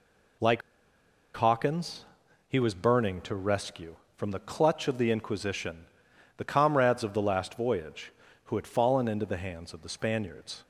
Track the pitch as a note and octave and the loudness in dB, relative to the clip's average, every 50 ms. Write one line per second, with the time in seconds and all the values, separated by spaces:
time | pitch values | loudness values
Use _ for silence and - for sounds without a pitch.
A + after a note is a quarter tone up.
0 | _ _ _ _ _ _ _ _ A2+ A2+ A#2 A2+ - _ _ _ _ _ _ _ | _ _ _ _ _ _ _ _ 2 2 2 2 -2 _ _ _ _ _ _ _
1 | _ _ _ _ _ _ - - A#2 A2+ A#2 A#2 - C#3+ D3+ F3 E3+ - - - | _ _ _ _ _ _ -2 4 4 4 4 4 0 -2 0 -2 -6 -6 -12 -16
2 | - - _ _ _ _ _ _ _ _ - C3 A#2+ A2+ F#2+ F2+ F2+ A#2+ B2 B2 | -18 -20 _ _ _ _ _ _ _ _ 0 2 2 2 0 2 4 4 4 6
3 | A2+ G2 F#2 F2+ - - G#2+ G2 F#2 G#2 G2+ G2 - - - - E2+ E2 D#2+ - | 4 0 -2 -4 -8 -8 -8 -2 0 0 0 0 -2 -10 -12 -14 -14 -14 -16 -20
4 | _ _ _ - G#2 G2+ G2 F#2+ - - - - D#3+ D3+ D#3+ - - D3+ C3 B2 | _ _ _ -8 -6 -6 -6 -8 -8 -12 0 4 4 4 4 2 -4 -4 0 2
5 | B2 A2+ A2+ A2 - - A2 F#2+ - G2+ F#2 - - F#2 E2 E2 E2 - _ _ | 2 2 2 0 -2 -4 -6 -2 -2 -4 -4 -4 -6 -8 -10 -10 -18 -20 _ _
6 | _ _ _ - - _ _ - - - - C#3+ D3 D3+ D3+ C#3 B2+ B2 B2 B2 | _ _ _ -20 -20 _ _ -12 -10 0 2 4 4 4 4 4 4 4 4 2
7 | A#2 G#2 G2 A2 G2+ G#2 F#2+ F#2 F2+ - - - A#2 B2 A2+ F2 D#2 D2+ C#2+ - | -2 -2 -2 0 0 2 0 0 -2 -4 -6 -4 -2 0 0 -2 -4 -8 -16 -16
8 | - - _ _ - - - _ _ - A#2 G2+ - - - B2+ A#2 B2 C3+ C3+ | -18 -18 _ _ -20 -20 -20 _ _ -4 -4 -4 -4 -2 0 2 2 4 4 2
9 | B2 A2+ G#2+ G#2 G#2+ F2+ G2 F2 F#2 F#2+ F2 E2 E2+ - - D#2+ D#2+ - - - | 2 0 -2 -2 -2 -4 -4 -6 -6 -8 -10 -10 -14 -14 -16 -16 -14 -14 -8 -4
10 | - A2+ A2 A2 G#2+ E2+ D#2 - - - - - - | -2 -2 0 -2 -4 -6 -10 -16 -16 -16 -16 -16 -16